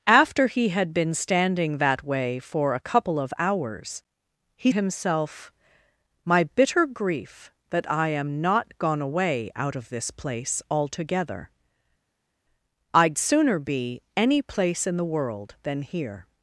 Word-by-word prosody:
After 265 +3 +8
he 235 -1 +1
had 185 -3 -1
been 165 -1 +1
standing 180 -3 +1
that 135 -2 +2
way 130 -3 -2
for 145 +1 -1
a 125 - -2
couple 180 - +1
of 135 -2 -4
hours, 195 +4 -3 0.5
he 255 - +3
himself: 185 -8 -1 0.7
"My 175 0 +5
bitter 265 - +4
grief 200 - -6 0.2
that 170 -1 -2
I 160 +1 +1
am 145 -1 -3
not 195 +8 +1
gone 155 -3 0
away 140 - -1
out 140 0 -3
of 125 -4 -9
this 120 0 -5
place 120 +1 -4
altogether. 160 +4 -3 1.4
I'd 165 -3 +6
sooner 290 - +4
be 130 -4 -5 0.2
any 265 +8 +4
place 185 -7 -1
in 180 -2 -1
the 175 - -1
world 125 -11 -5
than 145 -1 -4
here. 125 - -8
160 Hz, 140 wpm, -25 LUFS, 140-190 Hz, 1.4 s, After